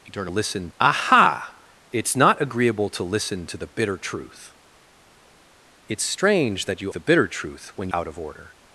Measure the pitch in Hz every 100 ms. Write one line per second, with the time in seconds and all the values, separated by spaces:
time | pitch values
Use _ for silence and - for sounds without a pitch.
0 | - 104 90 98 104 101 87 - 131 -
1 | - 254 - - - - - _ _ 117
2 | 104 127 160 214 139 120 120 107 101 -
3 | 90 104 - 95 82 85 85 - 110 92
4 | - 87 - - - _ _ _ _ _
5 | _ _ _ _ _ _ _ _ - 110
6 | - - 190 196 127 98 - 95 95 87
7 | 107 165 104 - 78 71 - - 92 87
8 | 82 78 78 71 82 - _